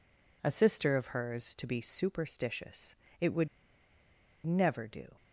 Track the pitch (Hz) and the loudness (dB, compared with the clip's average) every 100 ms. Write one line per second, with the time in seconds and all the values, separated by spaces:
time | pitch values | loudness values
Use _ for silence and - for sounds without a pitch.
0 | _ _ _ _ 147 - 220 - 151 135 | _ _ _ _ -2 6 6 6 4 2
1 | - 127 120 120 - - 123 120 - - | 0 -6 -4 -4 -4 -4 -4 -4 -4 -2
2 | 190 - 156 - 123 - - - - - | -2 -2 -6 -2 -4 -4 -10 -10 -12 -12
3 | _ - 170 165 156 _ _ _ _ _ | _ -2 0 2 -2 _ _ _ _ _
4 | _ _ _ _ 160 180 175 117 110 - | _ _ _ _ -2 4 2 2 -8 -10
5 | 62 - _ | -14 -18 _